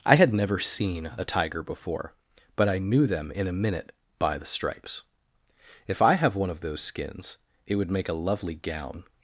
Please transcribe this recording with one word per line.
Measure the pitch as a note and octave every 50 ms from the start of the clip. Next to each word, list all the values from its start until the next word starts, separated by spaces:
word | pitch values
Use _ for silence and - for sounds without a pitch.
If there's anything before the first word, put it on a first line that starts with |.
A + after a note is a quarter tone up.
| _
I | - C#3
had | D3+ F#3 C3+ G#2+
never | G#2 G#2 F#2+ G2+
seen | F2 - - - - G#2+ F#2+ F2 D#2+ D#2+ D#2+ -
a | - -
tiger | - - F#2+ E2 D#2+ - E2+
before, | D#2 - - - - F2+ D#2+ E2 - - _ _ _ _ _ - _ _ _
but | - G#2+
I | G2+ F#2 F#2+
knew | F#2+ G2 A2+ C#3 D3
them | G#2+ F#2 D#2 D2 D2+
in | D2 G2 G2
a | F#2
minute | F2+ F2+ G#2 A2 F#2 - - - _ _ _ _ _
by | _ F2+ D#2 D2
the | C#2+ -
stripes. | - - - - D2 - - - - - - - _ _ _ _ _ _ _ _ _ _ _ _ - - - _
If | - F#2+ -
I | A2 B2 F#3
have | F3 D3+ B2+ G2
one | G2 G2 F#2
of | E2+ D#2+
those | - D#2+ D2+ D2
skins, | - - - - C#2+ - - - - - - _ _ _ _ _ _
it | - G#2
would | G2+ G2 E2+
make | G2 F#2+ F2+
a | - E2+
lovely | E2 E2+ F#2 G#2 G2+ - F2 D#2+
gown. | D2+ - E2+ D#2+ D#2 D2 C2 - F2 - _ _ _